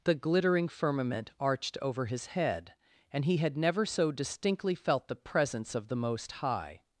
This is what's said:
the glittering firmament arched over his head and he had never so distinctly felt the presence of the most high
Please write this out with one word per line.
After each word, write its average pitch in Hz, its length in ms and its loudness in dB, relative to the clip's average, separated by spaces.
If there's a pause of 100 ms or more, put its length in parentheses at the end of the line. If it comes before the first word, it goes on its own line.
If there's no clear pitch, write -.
the 170 120 4
glittering 175 520 2
firmament 127 600 -2 (100)
arched 135 400 -2
over 131 280 -2
his 120 200 -4
head 104 460 -2 (400)
and 143 100 0
he 175 140 4
had 151 180 0
never 170 300 2
so 160 260 2
distinctly 185 640 -2
felt 151 340 0
the 123 80 -4
presence 131 600 0
of 110 140 -4
the 127 60 -2
most 117 360 -2 (120)
high 90 380 -4 (200)